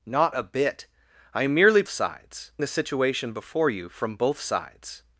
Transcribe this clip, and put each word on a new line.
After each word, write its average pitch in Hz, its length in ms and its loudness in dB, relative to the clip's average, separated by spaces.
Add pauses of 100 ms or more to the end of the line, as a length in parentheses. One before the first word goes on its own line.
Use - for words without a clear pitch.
"Not 139 320 0
a 123 60 -2
bit. - 440 -2 (460)
I 117 100 0
am 139 100 2
merely 202 340 6
sides - 720 -8
the 143 80 -2
situation 131 680 -2
before 151 360 -2
you 90 200 -6
from 110 260 -6
both 127 240 0
sides." - 640 -8 (160)